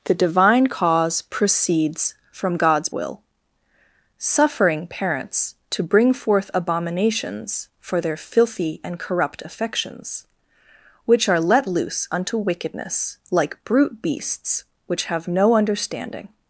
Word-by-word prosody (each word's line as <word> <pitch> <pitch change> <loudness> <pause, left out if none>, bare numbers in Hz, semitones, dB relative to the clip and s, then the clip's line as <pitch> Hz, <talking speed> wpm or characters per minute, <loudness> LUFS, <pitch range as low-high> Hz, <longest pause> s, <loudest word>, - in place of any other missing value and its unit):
The - - +3
divine 185 +9 +5
cause 165 -6 +1
proceeds 165 -6 +1 0.2
from 185 -3 -3
God's 160 -1 +3
will, - - -7 0.9
suffering 205 - +2
parents 175 -7 -3 0.2
to - - -1
bring 210 +8 +5
forth 205 -6 0
abominations 170 - -2
for 180 -2 -3
their 160 -2 -3
filthy 185 -5 0
and 175 0 -8
corrupt 180 -5 -2
affections, 225 +7 -5 0.8
which 230 -1 +5
are 175 -4 +3
let 225 +11 +4
loose 180 -2 -2
unto 185 +7 -2
wickedness 185 -5 -3
like - - +1
brute 240 -1 +2
beasts 300 0 -3 0.2
which 175 -2 -2
have 165 -1 -4
no 195 +6 +4
understanding. 210 -1 -2
185 Hz, 115 wpm, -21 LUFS, 170-220 Hz, 0.9 s, divine